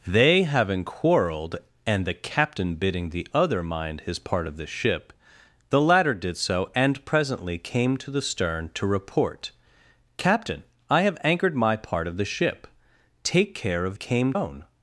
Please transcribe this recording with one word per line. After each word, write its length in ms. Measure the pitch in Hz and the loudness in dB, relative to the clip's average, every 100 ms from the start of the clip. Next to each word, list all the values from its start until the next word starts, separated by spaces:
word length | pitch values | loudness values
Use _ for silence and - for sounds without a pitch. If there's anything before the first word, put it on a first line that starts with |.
| - | 2
They 360 | 101 139 185 | 4 6 6
having 400 | 170 143 98 95 | 4 2 2 0
quarreled 720 | 87 - 156 170 87 78 82 - _ _ | -4 -2 2 4 2 -2 -6 -10 _ _
and 200 | - 101 | -2 0
the 80 | 92 | 0
captain 640 | 87 - - 151 - 90 | -4 -4 0 0 0 -4
bidding 340 | 80 95 87 85 | 0 -2 -2 -4
the 180 | 85 87 | -6 -2
other 280 | 147 180 101 | 0 0 0
mind 400 | 85 82 80 78 | -4 -4 -6 -6
his 180 | - 87 | -8 -8
part 280 | - 92 80 | -2 -2 -2
of 100 | 76 | -8
the 80 | 76 | -10
ship, 460 | - 117 82 - - _ - - _ _ | -2 -2 -2 -6 -20 _ -20 -20 _ _
the 120 | 135 | 2
latter 320 | 151 180 160 | 6 4 4
did 240 | 101 90 85 | 0 -4 -4
so, 340 | - 90 95 | -2 0 0
and 280 | 127 135 139 | 2 2 0
presently 520 | - 156 139 127 90 85 | 0 0 0 -4 -4 -6
came 400 | - 123 123 131 | -2 0 0 0
to 140 | - | -4
the 100 | 139 | -4
stern 500 | - - 87 80 80 | -4 -2 -2 -2 -6
to 120 | - | -4
report: 680 | 101 98 - - 107 - - _ _ _ _ _ _ - | 0 0 0 0 0 -4 -14 _ _ _ _ _ _ -4
"Captain, 460 | 180 226 - 73 - _ _ | 0 0 -2 -8 -10 _ _
I 120 | 151 | 2
have 140 | 202 156 | 2 0
anchored 320 | 151 170 190 | 0 2 0
my 200 | 143 110 | 2 2
part 320 | 110 - 85 82 | 0 -2 -2 -2
of 100 | 87 | -4
the 80 | |
ship! 420 | 101 - 170 - - _ _ _ _ _ | -4 0 -2 -2 -16 _ _ _ _ _
Take 320 | - 170 202 | 0 2 2
care 300 | - 101 87 | -2 -2 0
of 140 | 92 | -2
came 400 | 98 - 123 127 | -4 -2 0 2
own." 320 | 196 110 71 - _ | 0 -4 -8 -18 _